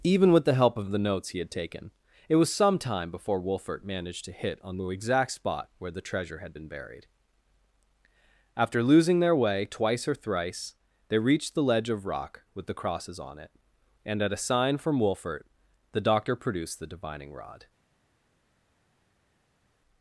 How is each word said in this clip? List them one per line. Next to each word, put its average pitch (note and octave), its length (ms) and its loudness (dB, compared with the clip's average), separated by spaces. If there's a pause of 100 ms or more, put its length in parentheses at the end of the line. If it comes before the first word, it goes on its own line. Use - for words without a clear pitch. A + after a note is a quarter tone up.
Even F#3 280 6
with E3 140 6
the C#3+ 100 4
help B2+ 240 4
of G2 140 -4
the G#2 60 0
notes G2+ 320 -2
he F2+ 100 -6
had E2+ 100 -6
taken, - 400 -10 (400)
it D#3 60 4
was D#3+ 180 4
some G3+ 240 4
time F2+ 340 -4
before F#2 300 -4
Wolfert F#2 420 -4
managed F2+ 420 -8
to F#2 60 -12
hit - 300 -6
on F#2 160 -8
the F#2 100 -4
exact A2+ 440 -2
spot - 360 -6 (100)
where F2+ 140 -10
the F2+ 100 -10
treasure E2 360 -6
had E2 160 -14
been D#2+ 160 -14
buried. C#2+ 400 -14 (1500)
After A#2 280 0
losing E3 360 8
their E3+ 160 4
way G#2 300 2
twice A#2 420 -2
or C#3+ 80 0
thrice F2+ 580 -6 (360)
they G#2+ 80 2
reached C3+ 360 2
the D#3 100 0
ledge A#2 260 2
of G2+ 160 -4
rock C#2+ 360 -6 (120)
with F#2+ 120 -10
the G2+ 80 -6
crosses F2 440 -6
on C#2+ 200 -14
it, D#2 120 -18 (540)
and G#2 180 -2
at G2 120 0
a G2+ 40 -4
sign C3 400 0
from C#3+ 220 0
Wolfert F#2 460 -2 (480)
the G#2+ 80 0
doctor A2 340 2
produced F2 440 -6
the D#2+ 80 -10
divining D2+ 440 -12
rod. C2+ 340 -16 (2250)